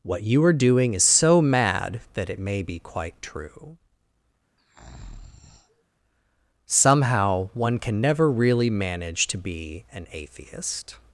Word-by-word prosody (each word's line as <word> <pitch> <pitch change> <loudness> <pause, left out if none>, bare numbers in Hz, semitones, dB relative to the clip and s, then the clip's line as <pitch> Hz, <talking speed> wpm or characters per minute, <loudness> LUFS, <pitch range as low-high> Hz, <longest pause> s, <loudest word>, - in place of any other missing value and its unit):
What 90 +3 -7
you 125 +8 +1
are 175 - +5
doing 125 -4 +2
is 95 - +3
so 170 +1 +6
mad 125 - -1
that - - -7
it - - -10
may 100 0 -6
be 85 -2 -11
quite - - -12
true. 150 - -16 2.9
Somehow 100 -9 +2
one 120 0 -3
can 110 -2 -5
never 155 +3 +1
really 120 -2 +1
manage 90 -5 -4
to 100 - -5
be 85 +1 -12
an 85 -4 -15
atheist." 75 -2 -11
110 Hz, 125 wpm, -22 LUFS, 90-125 Hz, 2.9 s, so